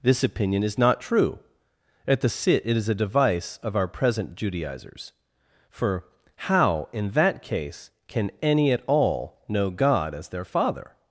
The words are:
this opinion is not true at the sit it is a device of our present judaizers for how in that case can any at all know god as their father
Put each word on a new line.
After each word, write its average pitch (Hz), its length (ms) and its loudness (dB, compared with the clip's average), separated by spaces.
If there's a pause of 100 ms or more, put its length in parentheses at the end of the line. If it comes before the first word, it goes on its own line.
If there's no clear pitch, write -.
this 127 220 4
opinion 98 400 0
is 104 140 -2
not 123 240 4
true 180 380 0 (680)
at 135 140 2
the 127 80 2
sit - 360 0
it 117 120 2
is 107 120 0
a 110 60 2
device 104 600 0
of 104 180 -6
our 95 120 2
present 110 480 -2
judaizers 78 760 -8 (580)
for 95 360 -2 (320)
how 117 560 0
in 104 180 -4
that 160 320 0
case 76 480 -6 (160)
can 104 240 -2 (120)
any 151 300 4
at 120 140 -2
all 98 640 0
know 101 220 0
god 90 440 0
as 78 140 -10
their 92 160 -8
father - 520 -4 (140)